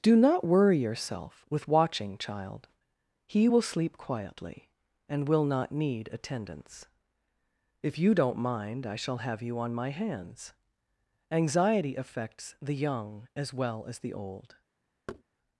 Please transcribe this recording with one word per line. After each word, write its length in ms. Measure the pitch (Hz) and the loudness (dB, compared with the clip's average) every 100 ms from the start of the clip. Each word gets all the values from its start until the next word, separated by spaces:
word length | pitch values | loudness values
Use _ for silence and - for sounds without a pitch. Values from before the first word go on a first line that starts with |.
Do 120 | 214 | 8
not 280 | 226 262 359 | 8 8 6
worry 360 | 170 180 202 165 | 4 6 8 6
yourself 640 | 117 117 - 95 80 _ _ | 2 -4 -6 -8 -10 _ _
with 200 | 147 - | -6 4
watching, 500 | 156 160 - 101 98 | 4 4 0 -8 -8
child. 500 | - 104 95 107 - _ _ _ _ _ _ | -8 -8 -8 -12 -16 _ _ _ _ _ _
He 200 | 208 | 2
will 160 | 226 233 | 6 4
sleep 360 | 220 170 165 - | 2 -2 -2 -4
quietly, 760 | - 117 98 - 85 - _ _ _ _ _ | -6 -6 -6 -10 -14 -14 _ _ _ _ _
and 180 | 143 143 | -4 2
will 160 | 156 | 2
not 300 | 143 135 - | 2 0 -2
need 360 | 147 151 117 110 | -2 -2 -2 -6
attendance. 720 | 110 - 131 98 76 - - - _ _ _ _ _ _ _ _ _ | -12 -8 -8 -8 -12 -16 -20 -20 _ _ _ _ _ _ _ _ _
If 160 | 156 147 | -6 2
you 160 | 185 | 4
don't 220 | 185 127 113 | 4 2 0
mind 500 | 123 117 104 127 120 | -2 -4 -6 -8 -6
I 80 | |
shall 220 | 107 - 123 | -6 -6 -6
have 260 | 127 110 | -4 -4
you 160 | 120 120 | -4 -4
on 160 | 117 | -4
my 140 | 117 127 | -4 -6
hands. 640 | 143 220 123 90 - - _ _ _ _ _ _ _ _ | -6 -6 -6 -10 -16 -18 _ _ _ _ _ _ _ _
Anxiety 640 | 165 160 160 196 214 143 131 | 0 2 4 4 2 0 -6
affects 580 | 131 - 110 - - - | -8 -8 -8 -10 -18 -12
the 140 | 139 | -6
young 520 | 143 147 127 104 107 123 | -2 -2 -2 -6 -14 -12
as 180 | - 143 | -8 -8
well 320 | 131 123 110 - | -4 -4 -4 -10
as 120 | - | -10
the 140 | 123 | -8
old.' 420 | 92 98 95 - - _ _ _ _ - - _ _ _ | -8 -10 -12 -16 -20 _ _ _ _ -14 -14 _ _ _